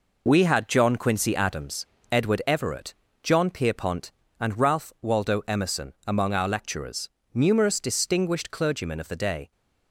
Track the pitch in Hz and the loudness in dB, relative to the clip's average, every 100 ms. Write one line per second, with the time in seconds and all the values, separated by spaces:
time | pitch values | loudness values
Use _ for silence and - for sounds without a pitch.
0 | _ _ 120 156 180 127 107 127 120 120 | _ _ 4 4 6 2 2 4 4 2
1 | 123 107 117 98 98 80 71 - - _ | 0 0 0 0 0 -2 -8 -10 -14 _
2 | _ 120 110 107 - 151 101 67 - _ | _ -2 2 0 0 -2 -2 -6 -12 _
3 | _ _ - 165 180 - 120 - 92 87 | _ _ 2 2 2 0 0 0 -2 -4
4 | - _ _ _ 113 101 139 156 - _ | -8 _ _ _ -4 2 2 2 -4 _
5 | 113 110 104 104 107 104 92 - 69 - | 0 0 2 -2 0 -2 -2 -4 -8 -10
6 | - 104 98 98 92 104 - 76 65 - | -4 0 0 0 -2 -4 -6 -8 -8 -10
7 | - _ _ 117 160 220 208 - 127 - | -12 _ _ 0 2 4 2 0 -4 -4
8 | - 180 185 170 - - 156 143 82 78 | 0 0 0 -4 -6 -4 -4 -2 -6 -6
9 | 78 85 104 80 71 _ _ _ _ | -8 -4 -4 -4 -10 _ _ _ _